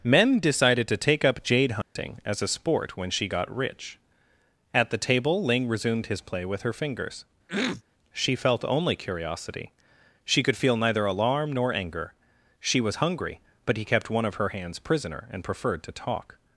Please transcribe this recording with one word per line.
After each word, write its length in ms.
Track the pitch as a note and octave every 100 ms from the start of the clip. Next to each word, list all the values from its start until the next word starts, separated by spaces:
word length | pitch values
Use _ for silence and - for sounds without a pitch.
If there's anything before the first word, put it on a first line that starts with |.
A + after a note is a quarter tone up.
Mem 360 | A#2+ C#3+ A#3+ B3+
decided 480 | D#3+ - B2+ A#2+ A#2
to 100 | G#2+
take 260 | - D3+
up 220 | C#3 -
jade 300 | - B2 C3+
hunting 480 | - - - - C2+
as 160 | - G#2
a 60 | G2
sport 500 | - - D3 - -
when 140 | F#2
she 160 | - G2+
got 260 | F2+ -
rich. 460 | G#2+ C3+ - - - _ _ _ _ _ _ _
At 180 | B2 A#2
the 60 | A2
table 460 | - B2+ C3+ F#3+
Ling 240 | D#3 B2 B2
resumed 400 | A2 A#2+ A2+ G#2+
his 140 | G2
play 240 | - F#2
with 180 | F2+ G2
her 100 | A#2+
fingers. 520 | - D3+ G#2+ F2+ - - _ _ F#3+ B3 B2+ _ _ _
She 240 | - - B2+
felt 260 | C3 A#2 -
only 280 | C3+ F3
curiosity. 760 | G2 - F2 D#2+ E2+ - E2 - _ _ _ _ _ -
She 160 | -
could 140 | C#3 A#2
feel 200 | C3+ A#2
neither 300 | A2+ G#2+ G2+
alarm 460 | F#2 A2+ C#3+ D3+
nor 200 | C3 B2
anger. 400 | G2 F2 E2 D#2+ _ _ _ _ _
She 220 | - C3+
was 140 | A2 -
hungry, 440 | D#3+ F3 E2 D2+ _ _
but 140 | - A2
he 60 | G#2+
kept 240 | A2+ -
one 160 | A2+ A2
of 80 |
her 160 | - G2+
hands 280 | G2+ F2 E2+
prisoner 480 | - D#3+ F2 D2+ -
and 140 | F#2+
preferred 380 | - G2 B2+ E2
to 80 | -
talk. 440 | - - G#2+ - - _